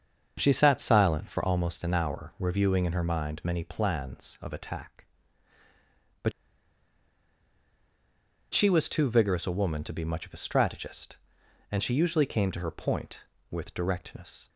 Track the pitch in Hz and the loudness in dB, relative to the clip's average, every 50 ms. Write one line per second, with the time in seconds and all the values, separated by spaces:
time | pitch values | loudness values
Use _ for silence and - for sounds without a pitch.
0 | _ _ _ _ _ _ _ - - 143 131 - - 147 131 - - - 117 107 | _ _ _ _ _ _ _ 0 2 2 4 6 4 4 4 4 2 4 6 6
1 | 98 87 80 78 98 - - - - 92 92 90 87 85 - - - 85 90 87 | 6 4 2 0 -4 -4 -6 -2 0 2 2 2 2 0 -2 -2 -2 -2 0 0
2 | 82 76 71 - 78 73 _ - 92 90 87 98 101 98 95 92 90 87 85 90 | 0 -2 -4 -6 -10 -14 _ -4 -4 -2 0 2 2 2 2 2 2 2 0 0
3 | 85 85 85 80 76 76 78 - - 85 87 85 82 _ - - 107 98 87 73 | 0 0 0 0 -2 -2 -4 -4 -4 -2 -2 -2 -4 _ -2 -2 0 0 0 -2
4 | 67 65 62 - - - - - - 78 - - - - - 80 - - _ - | -4 -8 -8 -8 -8 -8 -8 -8 -8 -8 -8 -8 -6 -8 -8 -8 -8 -14 _ -20
5 | - _ _ _ _ _ _ _ _ _ _ _ _ _ _ _ _ _ _ _ | -20 _ _ _ _ _ _ _ _ _ _ _ _ _ _ _ _ _ _ _
6 | _ _ _ _ - 107 - _ _ _ _ _ _ _ _ _ _ _ _ _ | _ _ _ _ -4 -4 -4 _ _ _ _ _ _ _ _ _ _ _ _ _
7 | _ _ _ _ _ _ _ _ _ _ _ _ _ _ _ _ _ _ _ _ | _ _ _ _ _ _ _ _ _ _ _ _ _ _ _ _ _ _ _ _
8 | _ _ _ _ _ _ _ _ _ _ - - 208 202 185 165 - - - - | _ _ _ _ _ _ _ _ _ _ 0 2 4 4 4 4 2 2 0 0
9 | 151 123 110 120 104 101 92 85 - 92 87 98 101 87 78 76 76 - 82 82 | 0 4 4 4 4 4 0 0 0 -2 0 0 0 0 0 -2 -4 -4 -6 -4
10 | 80 82 82 82 - - - - - - - 135 117 90 - - - - - - | -2 -2 -4 -4 -6 -8 -6 -6 -6 0 2 2 2 2 -2 -8 -12 -10 -8 -10
11 | - - - _ _ _ _ _ _ _ _ _ _ _ 104 98 - - 120 143 | -10 -10 -14 _ _ _ _ _ _ _ _ _ _ _ -2 -2 0 0 0 2
12 | 170 165 - 160 147 - - 113 101 95 - 90 90 82 - - - 143 117 82 | 0 2 2 2 0 2 2 0 0 0 -2 -2 -4 -4 -6 -4 -4 -2 -2 -2
13 | - - - - - _ _ _ _ _ - 85 82 - _ - 87 92 92 85 | -4 -8 -12 -16 -16 _ _ _ _ _ -6 -6 -6 -6 _ -2 -2 -2 -2 -2
14 | - - - - 90 - - - - _ _ | -6 -12 -14 -14 -14 -12 -14 -14 -16 _ _